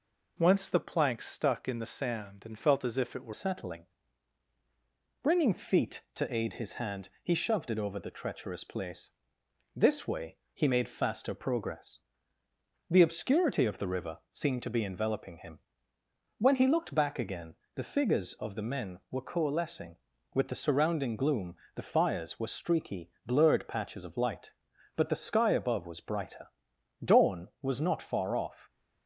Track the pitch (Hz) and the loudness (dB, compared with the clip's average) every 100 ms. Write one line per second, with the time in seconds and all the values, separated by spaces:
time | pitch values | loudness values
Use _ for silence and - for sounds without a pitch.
0 | _ _ _ - 170 196 - 170 - 175 | _ _ _ 2 4 6 4 0 0 2
1 | 143 120 - - 147 123 - 117 113 - | 2 0 -6 0 0 0 -2 -4 -4 -2
2 | 131 113 101 98 110 110 151 139 123 117 | -2 -2 -6 -14 -12 0 2 4 2 0
3 | 123 127 120 107 190 185 95 87 - _ | -2 -4 -6 -4 -4 -4 -6 -10 -14 _
4 | _ _ _ _ _ _ _ _ _ _ | _ _ _ _ _ _ _ _ _ _
5 | _ _ 269 359 285 - - 180 120 - | _ _ 2 4 2 0 0 2 2 -6
6 | _ - 139 117 113 - 113 - 113 98 | _ -6 -2 0 -2 -2 -6 -4 -4 -6
7 | 95 _ - 170 - 214 - 107 104 98 | -10 _ -2 -2 0 -2 0 -2 -2 -4
8 | 95 - 107 - 101 87 - 113 90 85 | -8 -6 -8 -6 -6 -6 -6 -4 -4 -6
9 | - _ _ _ _ _ _ 123 285 294 | -12 _ _ _ _ _ _ 4 4 4
10 | - 85 82 _ _ - 143 123 120 - | -4 -4 -4 _ _ 0 2 2 0 -2
11 | 120 107 - 98 - 120 101 80 - - | -2 -2 -6 -4 -2 -2 -2 -6 -10 -12
12 | _ _ _ _ _ _ _ _ _ 180 | _ _ _ _ _ _ _ _ _ 6
13 | 170 - - 302 339 175 117 - 95 92 | 6 4 2 2 2 2 0 0 -2 -2
14 | 85 104 _ - 147 127 120 113 101 92 | -4 -10 _ -2 0 0 -2 -2 -2 -2
15 | 110 110 - 85 - 82 _ _ _ _ | -2 -2 -6 -14 -16 -18 _ _ _ _
16 | _ _ _ _ 233 262 262 330 - - | _ _ _ _ 2 4 4 2 0 0
17 | 147 - 101 90 82 - _ - - 277 | 0 -2 -4 -6 -8 -16 _ -10 -4 0
18 | 262 123 90 - 113 101 107 135 98 90 | 2 2 0 -6 -6 -4 -4 -4 -6 -10
19 | _ 131 - 175 151 151 165 - - - | _ -8 -4 -2 0 -2 -4 -6 -8 -14
20 | _ _ _ 135 135 - - 135 160 165 | _ _ _ 0 0 0 2 4 2 2
21 | 131 110 139 127 90 85 - - - 156 | 0 0 2 2 -2 -10 -12 -12 -2 2
22 | 175 98 82 - 110 - - 165 - 95 | 2 0 -4 -4 -4 -4 0 0 0 -8
23 | 82 _ - 127 156 117 - 117 101 - | -8 _ 0 4 6 4 0 -4 -4 -8
24 | 87 123 120 104 - _ _ _ _ - | -8 -2 -2 -2 -14 _ _ _ _ -2
25 | 156 151 - 220 233 131 110 113 87 82 | 0 0 0 2 4 2 2 -2 -4 -12
26 | - 104 95 - - _ _ _ _ _ | -4 -4 -4 -12 -16 _ _ _ _ _
27 | 113 233 151 90 92 _ 131 123 165 160 | 4 6 6 0 -10 _ -4 0 0 -2
28 | - 110 92 117 85 - - _ _ _ | -2 -2 0 -2 -4 -10 -20 _ _ _